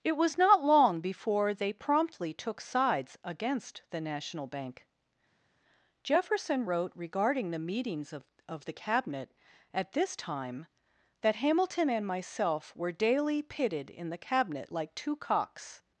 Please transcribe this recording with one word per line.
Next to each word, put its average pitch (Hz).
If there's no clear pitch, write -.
It 320
was 320
not 370
long 277
before 208
they 202
promptly 294
took -
sides 233
against 214
the 165
national 151
bank. 135
Jefferson 302
wrote 180
regarding 196
the 165
meetings 175
of 147
of 156
the 156
cabinet 180
at -
this 370
time 131
that 220
"Hamilton 320
and 220
myself 180
were 175
daily 285
pitted 170
in 170
the 170
cabinet 180
like 160
two 294
cocks." -